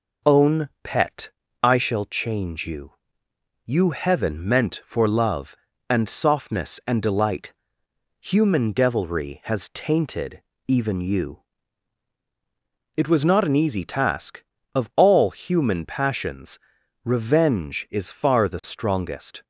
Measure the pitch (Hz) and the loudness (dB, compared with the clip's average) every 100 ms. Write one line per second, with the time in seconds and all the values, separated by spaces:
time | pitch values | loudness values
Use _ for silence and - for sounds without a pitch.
0 | _ _ 147 143 147 156 147 _ - 123 | _ _ 4 6 4 2 -4 _ -6 -2
1 | 92 - - _ _ _ 123 127 - 110 | -2 -4 -16 _ _ _ 2 2 0 -4
2 | 104 - 117 107 90 80 - 76 69 _ | -4 -6 -4 -4 -4 -6 -8 -10 -12 _
3 | _ _ _ _ _ _ - 151 185 139 | _ _ _ _ _ _ -4 2 2 0
4 | 180 175 90 78 90 127 104 - _ 117 | -2 0 0 -2 0 0 0 -4 _ 0
5 | 110 110 113 78 71 - _ _ _ 120 | 2 2 0 -2 -8 -20 _ _ _ -2
6 | 110 - 156 147 - 101 78 - - 117 | 0 0 2 0 -2 -4 -4 -6 -2 -2
7 | 107 101 107 95 - _ _ _ _ _ | 0 0 0 -2 -10 _ _ _ _ _
8 | _ _ - 196 214 165 110 101 127 117 | _ _ -2 2 4 2 0 2 2 0
9 | 85 85 71 69 - 110 - - - 160 | -2 -4 -4 -10 -6 -4 -4 -6 -2 -2
10 | 151 - 67 - _ _ - 131 110 92 | -2 -6 -8 -12 _ _ -2 0 0 -2
11 | 90 98 73 71 _ _ _ _ _ _ | -2 -2 -2 -8 _ _ _ _ _ _
12 | _ _ _ _ _ _ _ _ _ - | _ _ _ _ _ _ _ _ _ -4
13 | 151 160 156 196 185 139 160 104 82 135 | 2 2 4 4 4 2 0 -2 -6 -2
14 | 127 69 - - _ _ _ 135 113 - | -2 -2 -8 -10 _ _ _ -4 -2 4
15 | 190 185 104 - - 180 127 87 80 - | 6 6 4 -2 -2 0 0 -2 -4 -4
16 | 139 127 87 67 - - _ _ _ _ | -4 -4 -8 -8 -10 -10 _ _ _ _
17 | 113 123 110 156 160 107 73 69 - 104 | -4 -2 2 2 4 0 -2 -8 -6 -6
18 | 92 - 143 123 98 85 - - 110 95 | -6 -2 2 2 2 -2 -8 -4 -2 -2
19 | 82 71 - - | -4 -6 -8 -10